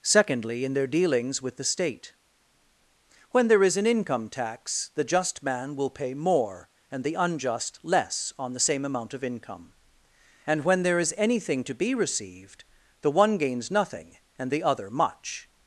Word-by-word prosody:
Secondly, 130 - +4
in 135 - -3
their 135 -1 +1
dealings 135 -5 +1
with 130 -2 -7
the - - -8
State: - - -1 1.2
when 250 -1 +5
there 220 -3 +7
is 190 -1 +5
an 200 - +1
income 175 - +1
tax, 115 +2 -4
the 150 - +1
just 180 +3 0
man 135 +2 -4
will 140 -1 -2
pay 130 - -6
more 135 - 0 0.2
and 135 -1 -7
the 145 - -2
unjust 165 -6 -2
less - - 0
on 130 -2 -6
the 125 - -10
same 135 +3 +3
amount 125 -4 -5
of 135 0 -10
income; 115 -9 -9 0.7
and 155 0 +1
when 185 0 +4
there 175 -1 +3
is 165 -2 +1
anything 210 - +1
to 135 - -7
be 240 - 0
received 95 - -4 0.4
the 150 - +2
one 205 +6 +5
gains 125 0 -2
nothing 205 -3 -2 0.2
and 130 +1 -6
the 150 - 0
other 135 -8 0
much. - - -3
140 Hz, 170 wpm, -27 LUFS, 125-180 Hz, 1.2 s, there